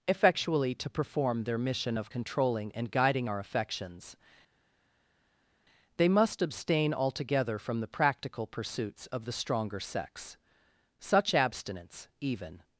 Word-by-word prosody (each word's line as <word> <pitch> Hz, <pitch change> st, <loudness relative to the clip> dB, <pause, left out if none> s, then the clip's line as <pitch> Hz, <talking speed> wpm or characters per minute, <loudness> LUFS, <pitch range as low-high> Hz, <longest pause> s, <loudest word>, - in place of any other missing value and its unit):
Effectually 160 Hz, -7 st, +4 dB
to 145 Hz, -, -6 dB
perform 135 Hz, -6 st, -1 dB
their 115 Hz, 0 st, -2 dB
mission 125 Hz, -1 st, -1 dB
of 110 Hz, -1 st, -4 dB
controlling 120 Hz, -3 st, -1 dB
and 115 Hz, +1 st, -6 dB
guiding 130 Hz, -2 st, +3 dB
our 100 Hz, -1 st, -2 dB
affections, 100 Hz, -3 st, -5 dB, 1.8 s
they 170 Hz, +1 st, +6 dB
must 210 Hz, 0 st, +4 dB
abstain 155 Hz, -2 st, +1 dB
altogether 135 Hz, -4 st, 0 dB
from 115 Hz, +2 st, -4 dB
the 110 Hz, -, -5 dB
practical 135 Hz, -4 st, 0 dB
pursuits 110 Hz, -1 st, -6 dB
of 130 Hz, -3 st, -6 dB
the 120 Hz, -, -6 dB
stronger 110 Hz, -4 st, -2 dB
sex. -, -, -7 dB, 0.6 s
Such -, -, +4 dB
abstinence, 90 Hz, -3 st, -1 dB
even 90 Hz, -, -6 dB
125 Hz, 120 wpm, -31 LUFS, 110-140 Hz, 1.8 s, they